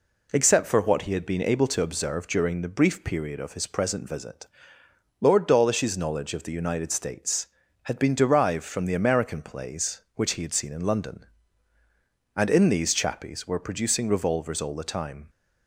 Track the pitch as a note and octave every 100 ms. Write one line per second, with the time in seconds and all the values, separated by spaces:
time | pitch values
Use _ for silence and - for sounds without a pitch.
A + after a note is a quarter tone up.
0 | _ _ _ C#3+ - F#3+ - A2+ G2+ E2
1 | - F#2+ E2 F#2 - B2+ C3+ - E2 D#2+
2 | D2+ D#2+ - G2 E2+ F2 F2 F#2+ E3+ -
3 | - E2 D2+ C#2+ C#2 - - - F#2 -
4 | - D2+ A#1+ - - _ - - _ _
5 | _ _ C3 G3 E3 B2+ A#2 A#2 A#2+ F#2
6 | D#2+ D2+ D2 D#2+ D#2+ E2 E2+ E2+ D#2+ -
7 | D2 B1 - - - _ _ _ - B2+
8 | C3+ C3 C3 D3 G#2+ E2 - - F2+ F2+
9 | A2+ B2+ A2 D#2+ - C2+ B1+ D2+ - -
10 | _ - A2 - E2 - C#2+ D#2 F#2 G#2+
11 | C#2 - - _ _ _ _ _ _ _
12 | _ _ _ F#2+ G#2 D3 G3 F2+ E2 -
13 | D#2 - - D#2 - F2+ - F#2+ A2+ -
14 | A2+ G2+ F2 D#2+ D#2 D#2 D2 D2 D2+ F#2
15 | D2+ C#2 D2 _ _ _